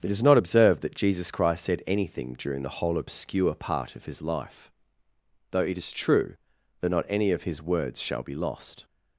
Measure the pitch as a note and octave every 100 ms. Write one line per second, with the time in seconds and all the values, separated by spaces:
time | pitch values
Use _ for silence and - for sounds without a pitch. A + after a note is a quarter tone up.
0 | F#2+ G2+ C3 C3+ F2+ A2+ A2 D#2 D2+ -
1 | G2+ F2+ F2 - E2+ E2+ - F2 - G2+
2 | F2 - B1 B1+ C#2+ C#2 C2+ - E2+ E2+
3 | C#2+ - - F#2+ F2 D2 - D2+ B1+ -
4 | - C#2 D#2+ D#2 A1 - - _ _ _
5 | _ _ _ _ _ F#2 F2 F2+ - -
6 | - B2 A1+ - _ _ _ _ F2+ F2
7 | - G#2 G#2 E2+ - D2 D#2 F2 C#2 B1+
8 | - A#1+ C2+ C#2+ E2+ G#1+ - - - _
9 | _